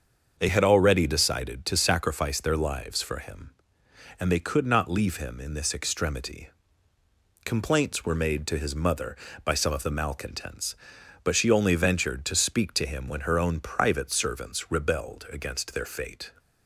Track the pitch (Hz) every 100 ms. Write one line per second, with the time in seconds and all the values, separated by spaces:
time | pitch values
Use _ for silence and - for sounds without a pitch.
0 | _ _ _ _ 92 95 98 101 98 92
1 | 76 78 - 60 62 62 - - - 85
2 | - - 73 73 78 78 76 67 57 -
3 | - - - 50 - _ _ _ _ -
4 | - - 90 85 - 151 127 117 92 90
5 | 101 - 62 60 69 73 73 - - -
6 | 78 65 - 78 - _ _ _ _ _
7 | _ _ _ _ - 113 - 156 135 -
8 | - 80 80 76 78 78 73 73 85 82
9 | 58 - - - - 76 78 73 80 76
10 | 76 69 - - 50 - - - - -
11 | - - - - 113 107 104 85 92 90
12 | - 65 71 - - - 98 - 73 71
13 | 65 73 71 85 87 80 - - 123 73
14 | 64 - 67 60 55 - - 82 73 78
15 | 57 - - 71 71 67 - - - -
16 | - - - _ _ _